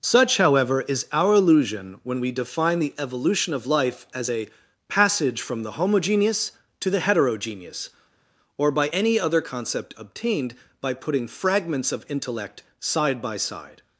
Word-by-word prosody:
Such, 255 +1 +6
however, 135 -7 +4
is 135 -2 -2
our 180 +8 +4
illusion 115 - +3
when 125 +1 -4
we 125 0 -2
define 130 +8 -1
the 150 -3 -2
evolution 145 +7 0
of 130 -3 -5
life 130 -4 0
as 125 -1 -3
a 110 -3 -3 0.4
"passage 195 - +3
from 115 -3 -5
the 110 - -8
homogeneous 205 +4 +1 0.3
to 190 - 0
the 200 - +2
heterogeneous," 115 - -1 0.7
or 145 +1 +3
by 145 0 +1
any 220 +8 +2
other 165 -1 +2
concept 125 -5 -5
obtained 125 - -4 0.3
by 135 -2 -2
putting 130 -2 -3
fragments 170 - 0
of - - -7
intellect 115 -8 -6 0.2
side 145 -6 0
by 110 -4 -5
side. - - -6
140 Hz, 150 wpm, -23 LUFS, 125-185 Hz, 0.7 s, Such